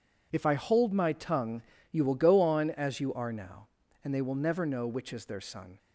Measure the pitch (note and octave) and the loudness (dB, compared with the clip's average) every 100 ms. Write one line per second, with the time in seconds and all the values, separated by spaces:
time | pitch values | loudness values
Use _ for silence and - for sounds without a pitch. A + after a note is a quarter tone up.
0 | _ _ _ D#3+ D#3 C#3 - A3+ A#3+ G3 | _ _ _ -2 0 0 2 2 4 2
1 | E3 D#3 - D#3 A2+ A#2 - _ _ D#3+ | 0 -2 -2 -2 -2 -6 -12 _ _ 0
2 | C3+ C3 E3 G3 E3 D#3 D#3 D3 C#3+ B2 | 0 4 6 8 6 2 0 -2 -4 -2
3 | C3+ B2 A#2+ A2+ F#2 - - _ _ _ | -4 -4 -6 -6 -10 -18 -20 _ _ _
4 | C#3+ C3+ C3 C3+ D#3 E3 D#3+ B2+ A#2+ A#2+ | -6 -4 -2 -2 -2 -2 -2 -2 -4 -6
5 | - A#2+ - G2+ - G2+ F#2 F#2 _ | -8 -12 -10 -10 -10 -16 -16 -20 _